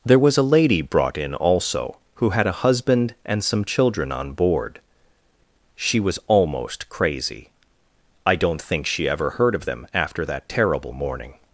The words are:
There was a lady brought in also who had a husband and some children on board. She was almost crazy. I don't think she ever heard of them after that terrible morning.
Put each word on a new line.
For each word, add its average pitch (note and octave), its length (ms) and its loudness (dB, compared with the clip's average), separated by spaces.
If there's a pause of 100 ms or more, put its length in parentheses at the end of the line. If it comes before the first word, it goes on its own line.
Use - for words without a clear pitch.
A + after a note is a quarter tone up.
There B2+ 160 6
was C#3 180 4
a C#3 60 4
lady C3+ 380 4
brought C#2 360 0
in C#2+ 180 -6
also E2 600 0 (180)
who A2+ 160 0
had G#2 160 0
a F#2+ 40 0
husband A#2+ 640 0 (120)
and G#2 180 -4
some G#2 200 -2
children F2 480 0
on C2+ 200 -6
board. D2 480 0 (960)
She - 240 -2
was F#2+ 280 -2
almost D2+ 640 0
crazy. C2 600 -4 (760)
I F#2+ 100 4
don't E2 260 -2
think - 260 -6
she D2+ 220 -4
ever D2+ 220 -2
heard A#2+ 240 0
of - 120 -6
them A#1+ 300 -8
after E2+ 320 -4
that C#2 240 -10
terrible D2 440 -2
morning. B1+ 420 -8 (180)